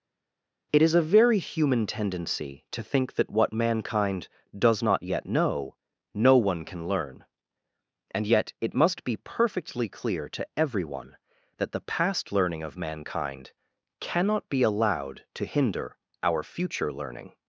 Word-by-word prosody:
It 150 +1 +7
is 160 +1 +5
a 170 - +7
very 215 +6 +6
human 140 -9 +1
tendency 85 -9 -4
to 115 - -6
think 130 +2 -1
that - - +1
what 110 +1 +3
mankind 110 -4 0 0.3
does 115 +1 +3
not - - +3
yet - - -3
know 70 -2 0 0.4
no 130 +5 +7
one 95 -9 +2
can 85 -1 -9
learn. 80 -9 -3 0.9
And 105 +3 -1
yet 110 0 +3
it 115 - -2
must 165 +7 +3
be 120 -3 -2
perfectly 180 - -2
clear - - -4
to - - -6
everyone 105 - -2 0.4
that - - -3
the - - -3
past 175 +3 -1
learning 90 -5 +1
of 80 -4 -8
mankind 75 -3 -6 0.5
cannot 205 +5 0
be 135 -2 +1
allowed 105 - +1
to - - -3
hinder 130 -10 -1 0.3
our - - +1
future 175 - -3
learning. 70 -3 -9
110 Hz, 145 wpm, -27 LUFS, -, 0.9 s, It